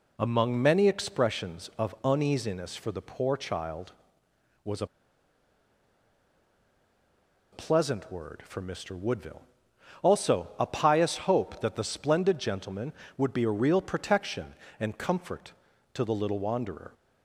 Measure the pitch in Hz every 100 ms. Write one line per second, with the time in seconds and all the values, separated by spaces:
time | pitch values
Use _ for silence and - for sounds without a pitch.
0 | _ - 110 117 120 120 135 175 202 196
1 | - - 117 - 95 82 - - 110 -
2 | 131 139 143 143 110 92 87 - 113 95
3 | - - 127 139 - 92 80 80 92 -
4 | _ _ _ _ _ _ 107 104 98 _
5 | _ _ _ _ _ _ _ _ _ _
6 | _ _ _ _ _ _ _ _ _ _
7 | _ _ _ _ _ - - 160 147 107
8 | - 92 76 - - - 92 92 - 92
9 | 104 117 82 - - _ _ _ - -
10 | 170 202 - 101 85 - 123 - 156 156
11 | 165 - - 170 95 - 110 - 107 -
12 | 139 160 190 160 117 98 101 95 131 -
13 | - - 135 123 113 104 135 185 185 170
14 | - 202 - - 76 - - - 110 -
15 | - 175 - 82 - - _ _ _ -
16 | 110 107 104 101 101 120 107 76 - _
17 | _ _